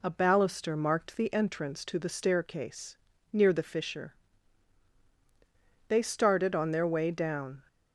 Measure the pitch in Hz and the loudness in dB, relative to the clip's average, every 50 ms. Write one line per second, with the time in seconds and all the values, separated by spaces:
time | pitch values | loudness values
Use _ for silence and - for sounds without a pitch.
0 | - 180 165 - 185 180 190 202 196 180 - - - 170 156 156 151 151 156 165 | -2 -4 0 2 4 6 6 6 6 4 0 -6 -6 -4 -2 0 2 2 0 0
1 | - - - - 226 - - 214 214 190 - - 160 139 147 - - - - 170 | -2 -6 -4 -4 -2 0 0 0 0 0 -2 -4 -6 -6 -6 -8 -10 -6 -6 -4
2 | 151 170 - - - 190 180 175 165 - - 165 120 - - - - - - _ | -4 -4 -8 -2 0 2 2 2 0 -4 -8 -8 -8 -8 -10 -14 -16 -16 -18 _
3 | _ _ _ _ _ _ - 208 208 190 175 160 156 - - 165 - - - 151 | _ _ _ _ _ _ 2 4 4 6 4 2 -2 -4 -6 -6 -6 -6 -10 -10
4 | 139 - _ _ _ _ _ _ _ _ _ _ _ _ _ _ _ _ _ _ | -12 -12 _ _ _ _ _ _ _ _ _ _ _ _ _ _ _ _ _ _
5 | _ _ _ _ _ _ _ _ _ _ _ _ _ _ _ _ _ _ 220 233 | _ _ _ _ _ _ _ _ _ _ _ _ _ _ _ _ _ _ 0 0
6 | 226 - - - 233 208 196 180 185 190 185 165 156 160 156 160 170 170 165 160 | 0 0 -2 2 4 4 4 4 2 0 0 -2 -2 0 0 0 0 0 0 0
7 | 160 170 170 165 165 160 151 143 139 131 135 135 _ _ _ _ _ _ | 0 -2 -2 -2 -4 -2 -2 -4 -6 -8 -12 -16 _ _ _ _ _ _